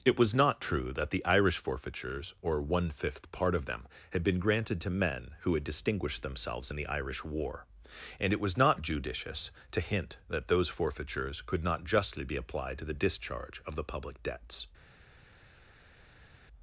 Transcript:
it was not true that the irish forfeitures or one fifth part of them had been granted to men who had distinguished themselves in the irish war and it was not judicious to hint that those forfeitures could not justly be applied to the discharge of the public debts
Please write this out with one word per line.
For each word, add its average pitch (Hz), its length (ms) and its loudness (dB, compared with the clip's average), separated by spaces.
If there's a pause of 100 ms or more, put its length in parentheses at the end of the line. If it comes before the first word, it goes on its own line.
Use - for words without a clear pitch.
it 123 140 4
was 110 160 6
not 135 280 4
true 65 320 -2
that 73 180 -2
the 92 140 -2
irish 92 340 6
forfeitures - 800 -6
or 80 180 0
one 85 300 2
fifth - 420 -6
part 90 220 2
of 71 140 -2
them 58 180 -6 (280)
had 87 100 0
been 90 160 4
granted 107 420 2
to 95 100 -2
men 80 420 0 (100)
who 85 140 2
had 73 80 0
distinguished 78 580 0
themselves 62 500 -2
in 71 60 -4
the 73 100 -4
irish 67 380 -4
war 76 420 -4 (540)
and 101 120 2
it 104 80 4
was 95 160 2
not 131 280 4
judicious 67 680 -2 (220)
to 90 100 2
hint 87 460 -2
that 80 220 -4
those 90 200 6
forfeitures 69 720 -4
could 82 220 -2
not 85 200 0
justly 101 400 2
be 67 120 -4
applied 67 420 -4
to 71 80 -8
the 76 80 -4
discharge - 760 -2
of 76 100 -6
the 76 100 -4
public 71 360 -8
debts - 460 -6 (2000)